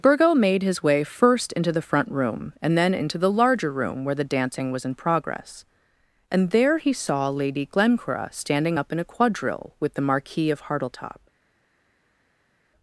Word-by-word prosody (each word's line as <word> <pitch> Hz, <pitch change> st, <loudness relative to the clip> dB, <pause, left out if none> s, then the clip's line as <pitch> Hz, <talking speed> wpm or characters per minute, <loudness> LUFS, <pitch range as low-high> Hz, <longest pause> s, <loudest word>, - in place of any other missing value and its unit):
Burgo 310 Hz, +5 st, +6 dB
made 195 Hz, -8 st, +3 dB
his 190 Hz, -2 st, -1 dB
way 145 Hz, -1 st, +3 dB
first 245 Hz, +10 st, +3 dB
into 170 Hz, 0 st, 0 dB
the 165 Hz, 0 st, -1 dB
front 145 Hz, -2 st, 0 dB
room 130 Hz, -5 st, -4 dB
and 155 Hz, +3 st, +1 dB
then 175 Hz, +2 st, +4 dB
into 150 Hz, -1 st, -3 dB
the 190 Hz, +2 st, +3 dB
larger 230 Hz, -, +3 dB
room 130 Hz, -1 st, -4 dB
where 140 Hz, +1 st, -2 dB
the 145 Hz, -, -2 dB
dancing 130 Hz, -1 st, -3 dB
was 130 Hz, 0 st, -6 dB
in 130 Hz, 0 st, -4 dB
progress, 165 Hz, +2 st, -3 dB, 0.7 s
and 185 Hz, 0 st, +2 dB
there 270 Hz, -, +4 dB
he 290 Hz, -3 st, +1 dB
saw 140 Hz, -, -2 dB
Lady 140 Hz, 0 st, -3 dB
Glencora 220 Hz, -, +1 dB
standing 155 Hz, +2 st, -1 dB
up 140 Hz, +2 st, -4 dB
in 160 Hz, -, -2 dB
a 170 Hz, -, -3 dB
quadrille 235 Hz, +1 st, -2 dB
with 150 Hz, -2 st, -3 dB
the -, -, -3 dB
Marquis 140 Hz, +3 st, -1 dB
of 145 Hz, -, -5 dB
Hartletop. 135 Hz, -4 st, -7 dB
160 Hz, 175 wpm, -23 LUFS, 140-200 Hz, 0.7 s, Burgo